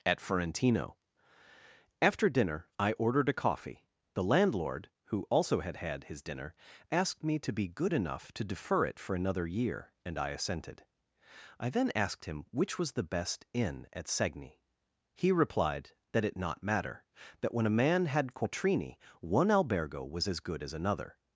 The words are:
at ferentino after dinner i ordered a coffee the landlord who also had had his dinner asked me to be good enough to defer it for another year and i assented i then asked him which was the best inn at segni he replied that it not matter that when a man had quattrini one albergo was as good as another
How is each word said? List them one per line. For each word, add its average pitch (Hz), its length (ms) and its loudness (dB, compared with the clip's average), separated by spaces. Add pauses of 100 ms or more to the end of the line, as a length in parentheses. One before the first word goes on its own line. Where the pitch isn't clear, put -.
at 87 160 2
ferentino 90 760 0 (1040)
after 196 260 4
dinner 98 400 2 (120)
i 104 140 2
ordered 123 360 2
a 135 80 -2
coffee - 480 -2 (300)
the 98 80 0
landlord 98 640 2 (160)
who 104 240 -2
also 139 300 2
had 80 160 -6
had 73 300 -6
his 78 180 -12
dinner 69 320 -8 (340)
asked 180 340 -2
me 156 140 0
to 135 160 -4
be 101 140 0
good 156 260 -2
enough 82 400 -2
to - 100 -6
defer 107 400 0
it 73 140 -2
for - 180 -4
another 90 300 0
year 87 480 -4 (100)
and 82 140 -6
i 71 120 -2
assented - 560 -6 (760)
i 117 100 -2
then 233 240 0
asked - 320 -2
him 76 240 -6
which 156 300 -2
was 170 140 -2
the 87 180 -2
best - 420 -4
inn 76 400 -2
at - 140 -8
segni 71 480 -2 (580)
he 185 180 2
replied 85 600 2 (220)
that 110 120 4
it 101 100 0
not 90 280 -2
matter 95 420 -2 (360)
that - 120 0
when 113 140 2
a 107 100 4
man 170 300 4
had 139 260 0
quattrini 110 640 -2 (220)
one 120 320 2
albergo 87 520 2
was 82 240 -4
as 90 120 -2
good 76 240 -6
as 69 100 -8
another 80 440 -2 (180)